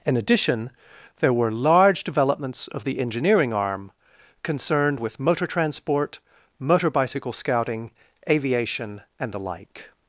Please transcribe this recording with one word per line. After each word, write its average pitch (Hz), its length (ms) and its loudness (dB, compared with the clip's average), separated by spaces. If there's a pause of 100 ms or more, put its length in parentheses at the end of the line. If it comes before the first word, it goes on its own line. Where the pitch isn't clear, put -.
In 131 120 2
addition 120 540 0 (480)
there 131 140 4
were 117 180 2
large 165 520 4
developments 139 680 -2
of 123 140 -8
the 135 160 -4
engineering 127 540 2
arm, 98 380 -2 (520)
concerned 147 560 0
with 113 220 -6
motor 165 260 0
transport, 147 720 -2 (380)
motor 165 320 2
bicycle 131 440 -2
scouting, 117 560 -2 (380)
aviation, 123 760 -2 (180)
and 123 120 -6
the 101 80 -6
like. 92 500 -10 (180)